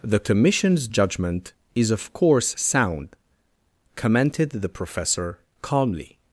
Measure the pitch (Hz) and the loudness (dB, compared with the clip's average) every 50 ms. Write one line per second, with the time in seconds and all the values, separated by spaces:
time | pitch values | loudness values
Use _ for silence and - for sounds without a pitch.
0 | - 117 101 104 - - 104 101 117 180 - - - 190 180 160 127 110 104 - | 0 0 -2 0 2 2 2 4 4 4 4 2 2 2 2 2 0 -2 0 0
1 | 98 95 - - 90 87 87 87 - - _ _ _ _ _ 123 117 110 110 104 | 0 0 0 -4 -2 -2 -2 -4 -6 -10 _ _ _ _ _ 0 0 2 0 -2
2 | - - _ - 180 165 147 123 - - - - - - - 135 117 92 82 73 | -4 -14 _ 2 4 4 4 4 2 -2 -6 -4 -4 0 0 2 0 0 -2 -6
3 | 69 - - _ _ _ _ _ _ _ _ _ _ _ _ _ _ _ _ - | -10 -14 -18 _ _ _ _ _ _ _ _ _ _ _ _ _ _ _ _ -4
4 | - 113 113 120 135 147 - - 160 143 - 107 95 90 - - 90 - - 90 | 0 2 2 4 2 0 0 -2 -2 -2 -2 -6 -6 -6 -6 -8 -10 -8 -6 -6
5 | 87 - - - 87 87 - _ _ _ _ _ - - 143 139 135 123 90 78 | -4 -2 -2 -2 -4 -8 -8 _ _ _ _ _ -6 -2 0 0 2 0 -2 -4
6 | 65 - _ _ _ _ | -8 -14 _ _ _ _